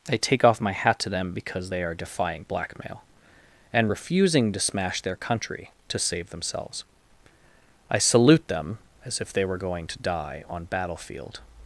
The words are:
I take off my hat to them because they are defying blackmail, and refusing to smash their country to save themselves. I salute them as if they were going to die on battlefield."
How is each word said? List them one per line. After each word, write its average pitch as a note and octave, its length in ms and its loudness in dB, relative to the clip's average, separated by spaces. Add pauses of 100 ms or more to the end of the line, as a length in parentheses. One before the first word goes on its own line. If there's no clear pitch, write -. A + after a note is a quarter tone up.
I B2 80 2
take - 260 4
off A#2 160 8
my G#2 120 0
hat G#2+ 280 2
to - 100 -4
them F#2 240 -2
because - 380 -8
they F2+ 140 -2
are E2+ 120 -4
defying E2+ 520 -4
blackmail, - 560 -8 (680)
and A2+ 180 4
refusing D#3+ 640 2
to G2 80 -4
smash F#2+ 420 -2
their F#2 140 -4
country - 560 -4 (180)
to - 100 -4
save - 300 -4
themselves. - 540 -8 (1040)
I - 80 2
salute B2 500 6
them E2+ 300 -4 (280)
as B2+ 160 -8
if G#2+ 100 -8
they G2 140 0
were F#2+ 120 -2
going F2+ 300 -6
to - 120 -12
die D#2 500 -4
on E2+ 160 -8
battlefield." F2 760 -8 (260)